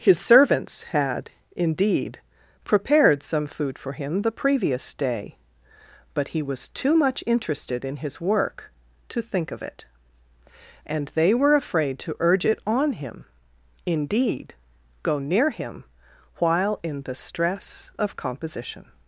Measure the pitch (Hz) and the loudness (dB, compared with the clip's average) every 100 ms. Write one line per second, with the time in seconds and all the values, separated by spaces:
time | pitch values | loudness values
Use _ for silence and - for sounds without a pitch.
0 | 220 170 - 233 185 139 - - - 151 | 6 4 8 8 8 4 0 -14 -2 0
1 | 135 139 - _ _ - 170 151 214 165 | 0 -2 -8 _ _ -2 -2 2 2 2
2 | 120 127 _ _ _ _ - 202 - 302 | -2 -10 _ _ _ _ 0 0 4 6
3 | 226 143 - 156 151 - 143 135 135 131 | 6 4 0 -2 -2 -4 -4 -4 -10 -6
4 | 139 180 220 - 269 277 180 127 - - | -4 -2 -2 -2 0 2 0 -2 -6 -4
5 | 131 117 - - _ _ _ - - - | -2 -2 -6 -16 _ _ _ -20 -20 -20
6 | _ - 143 156 139 131 - - 269 320 | _ -4 -2 -4 -4 -6 -8 -2 2 4
7 | 277 - - 233 - 143 - 123 131 139 | 2 -2 -2 0 0 -6 -4 -4 -4 -6
8 | 143 - 170 214 127 - - _ _ _ | -8 -4 0 0 0 -4 -20 _ _ _
9 | _ 240 226 185 160 113 - - - _ | _ -6 -2 -4 -4 -8 -10 -14 -20 _
10 | _ _ _ _ - - - - - 156 | _ _ _ _ -20 -20 -20 -20 -6 -4
11 | 143 - 165 240 285 294 - 170 143 131 | -2 2 2 4 4 4 2 0 0 -4
12 | - - 170 185 214 - - 233 294 180 | -6 0 2 4 2 0 -2 0 0 -2
13 | 139 - 120 _ _ _ _ _ - 160 | -8 -10 -20 _ _ _ _ _ -2 -2
14 | 147 220 254 135 - - _ _ _ _ | 0 0 0 -2 -8 -20 _ _ _ _
15 | 170 147 139 190 294 226 123 71 - _ | -2 -2 0 2 0 -2 -10 -10 -18 _
16 | _ - _ - 165 170 196 214 170 143 | _ -20 _ 0 2 2 0 -2 -4 -6
17 | 139 127 - - 170 190 - - - - | -8 -8 -8 -2 -2 -2 -10 -16 -16 -4
18 | 208 - 135 127 160 - 117 - - _ | -4 -4 -6 -6 -8 -8 -10 -14 -18 _